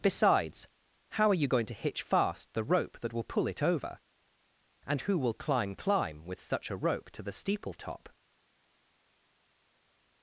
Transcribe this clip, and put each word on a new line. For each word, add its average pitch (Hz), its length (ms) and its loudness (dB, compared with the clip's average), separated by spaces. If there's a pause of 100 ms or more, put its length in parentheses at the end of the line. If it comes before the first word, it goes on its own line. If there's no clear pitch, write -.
Besides, 151 640 4 (420)
how 214 200 2
are 190 100 4
you 147 80 2
going 120 200 2
to 107 80 -6
hitch - 260 -4
fast - 540 0
the 113 80 0
rope 143 360 0
that 113 140 -4
will 113 100 -2
pull 190 220 0
it 98 160 -2
over? 151 380 -2 (840)
And 139 160 -2
who 196 180 0
will 123 160 2
climb 110 400 0
climb 92 500 -2
with 90 140 -6
such - 320 -4
a 98 60 -4
rope 123 340 -2
to - 120 -12
the 98 80 -6
steeple 196 420 -4
top? - 360 -10 (2250)